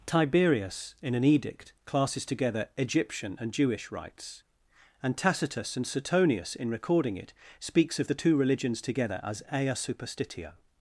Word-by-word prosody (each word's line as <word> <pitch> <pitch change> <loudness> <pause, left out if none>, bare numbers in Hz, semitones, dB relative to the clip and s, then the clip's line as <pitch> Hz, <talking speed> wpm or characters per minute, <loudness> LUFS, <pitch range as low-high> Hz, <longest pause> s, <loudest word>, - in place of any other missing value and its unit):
Tiberius, 155 - +3
in 130 -6 -2
an 120 - 0
edict, 145 -2 +3
classes 135 -2 0
together 125 -6 -2
"Egyptian 130 - -1
and 115 -1 -6
Jewish 125 -8 0
rites;" - - -11 0.6
and 130 -1 -1
Tacitus 175 -8 0
and 125 -1 -2
Suetonius, 170 +5 +2
in 120 -3 -4
recording 130 - +1
it, - - -13 0.3
speaks 165 -2 +2
of 145 - -1
the 145 - 0
two 165 -2 +4
religions 135 -4 +1
together 115 -9 -2
as 105 0 -6
"ea 135 -2 0
superstitio." - - -6
135 Hz, 145 wpm, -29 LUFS, 115-155 Hz, 0.6 s, two